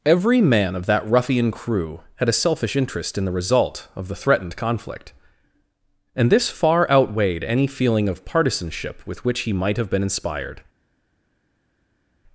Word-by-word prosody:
Every 190 +11 +4
man 105 - +3
of 90 0 -7
that 105 +1 +1
ruffian 125 0 +2
crew 85 -9 -5
had 125 - -2
a 115 - +3
selfish 160 +2 0
interest 130 -6 -3
in 95 - -2
the 95 - -3
result 90 0 0
of 95 -1 -9
the 100 - -7
threatened 95 -12 0
conflict; 115 -1 -6 1.0
and 120 -2 +2
this 235 +2 +5
far 170 +1 +2
outweighed 105 -10 +2
any 130 +4 +1
feeling 120 -6 0
of 95 0 -8
partisanship 130 - -2
with - - -11
which 125 0 -1
he 110 - -3
might 95 +3 -1
have 115 -5 -3
been 95 - 0
inspired. 100 -1 -5
115 Hz, 155 wpm, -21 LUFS, 95-135 Hz, 1.0 s, this